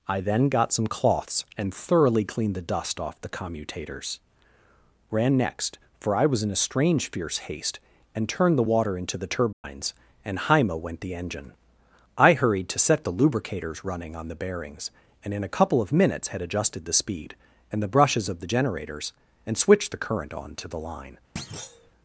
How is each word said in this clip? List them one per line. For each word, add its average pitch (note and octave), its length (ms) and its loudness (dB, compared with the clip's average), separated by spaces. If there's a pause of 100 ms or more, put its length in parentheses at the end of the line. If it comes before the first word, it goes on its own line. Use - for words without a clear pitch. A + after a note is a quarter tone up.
I G2 120 0
then G#2+ 300 2
got B2 240 2
some A2 140 0
cloths - 580 0 (120)
and G2 160 -4
thoroughly B2 520 4
cleaned G#2 300 -2
the F2+ 60 -6
dust E2+ 380 -4
off D#2 220 -6
the - 80 -10
commutators; D2+ 920 -10 (920)
ran A#2+ 260 4
next - 420 -2 (200)
for G#2 160 2
I A#2 100 4
was C3 160 2
in G#2+ 80 0
a F#2+ 160 0
strange D3 460 0
fierce - 280 -6
haste - 400 -8 (360)
and A2 120 -2
turned F3 300 4
the A#2+ 60 4
water A2 340 2
into F2+ 220 -6
the F#2 100 -6
turbines, F#2 680 -2 (300)
and G2 140 -4
haima A2+ 420 4
went E2+ 220 -8
the F#2 120 -6
engine; E2 380 -8 (640)
I D3 160 8
hurried G#2+ 380 2
to - 80 -4
set - 260 2
the F#2 80 -2
lubricators G2 720 0
running E2+ 320 -6
on E2 140 -8
the E2 100 -10
bearings, E2+ 500 -8 (320)
and G2+ 120 -6
in G2+ 100 -4
a F#2+ 100 -8
couple - 280 4
of G2 100 -2
minutes C#3+ 360 4
had F#2 120 -6
adjusted F2+ 460 -2
the F2 80 -2
speed, - 420 -2 (340)
and G#2+ 120 -2
the G2 120 -4
brushes C3+ 360 4
of F2 100 -6
the F#2 80 -10
generators, E2+ 680 -4 (340)
and A2 100 -2
switched G3+ 320 6
the - 140 -8
current E2+ 280 -4
on D2+ 260 -10
to - 100 -12
the E2 120 -6
line. D2 380 -10 (880)